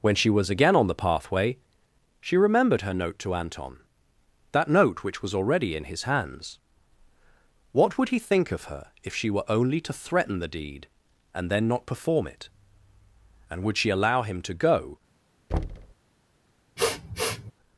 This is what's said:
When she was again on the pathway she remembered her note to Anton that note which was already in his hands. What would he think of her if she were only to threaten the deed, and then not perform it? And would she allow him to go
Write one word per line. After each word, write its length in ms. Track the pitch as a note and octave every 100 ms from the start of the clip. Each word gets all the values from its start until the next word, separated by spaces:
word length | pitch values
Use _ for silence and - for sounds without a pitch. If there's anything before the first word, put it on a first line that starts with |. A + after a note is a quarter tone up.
When 140 | G#2+
she 140 | G2 A2+
was 200 | G#2 G2
again 260 | G2 D3+
on 120 | F#3 G2+
the 80 |
pathway 640 | - F2+ D#2 - F#2+ A2 B2+ _ _ _ _ _ _
she 180 | - F3+
remembered 440 | G#3 A3+ B3+ A#2+
her 120 | G2
note 260 | F#2 E2+ -
to 160 | G2+
Anton 420 | F2 E2+ E2 C2+ B1+ _ _ _ _ _ _ _
that 160 | C#3+ D#3+
note 360 | F3 D3+ -
which 180 | G2+ -
was 120 | G2
already 420 | F#2+ G2 F3 G#2
in 100 | D#2
his 180 | D2+ E2
hands. 560 | B2 C#3 D#2 B1+ - - _ _ _ _ _ _ _ _ _ _ _
What 260 | B2+ G3+ -
would 120 | C4
he 100 | B3
think 320 | - F#3+ E3
of 140 | F2
her 220 | - C#2+ - _
if 120 | -
she 140 | - A2
were 160 | G2+ -
only 320 | A2 B2 D#3+
to 120 | -
threaten 460 | C#3 - F3 - F#2+
the 80 | E2+
deed, 400 | E2 D2 C#2 - _ _ _ _
and 160 | - F2+
then 200 | G2+ A2+
not 160 | A#2+
perform 420 | - B2+ - E3 C#2
it? 220 | - - _ _ _ _ _ _ _ _ _ _
And 140 | F2
would 140 | G#2 G2+
she 100 | G#2+
allow 360 | F#2+ G#2+ B2
him 180 | G#2+ F2+
to 120 | -
go 440 | E2+ D#3 A#2 C2 - _ _ _ _ _ - - - - _ _ _ _ _ _ _ _ - A#4 - - - - - - _ _